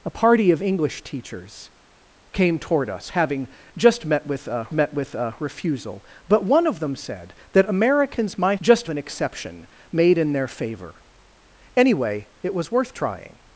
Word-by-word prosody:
A - - -5
party 225 -4 +5
of 165 - 0
English 190 - -2
teachers - - -12 0.6
came 175 -4 +2
toward 150 -3 -1
us, - - -9
having 145 -7 -1 0.3
just 235 -4 +5
met 150 -1 0
with 145 -1 -6
a 115 -1 -5
met 150 -1 +1
with 145 -1 -5
a 120 -1 -4
refusal, 145 - -6 0.2
but 210 0 +4
one 320 - +4
of 165 - -2
them 145 -4 -4
said 90 -6 -11 0.2
that 195 +2 +6
Americans 230 0 +1
might 190 +1 +1
just 235 -2 +5
an 150 - -4
exception 85 - -7 0.2
made 170 +1 +5
in 155 -3 +1
their 135 -2 -1
favor. 105 -8 -10 0.7
Anyway, 190 - +3 0.2
it 180 - -3
was 175 +4 -4
worth 255 +1 0
trying. - - -7
165 Hz, 165 wpm, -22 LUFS, 135-210 Hz, 0.7 s, that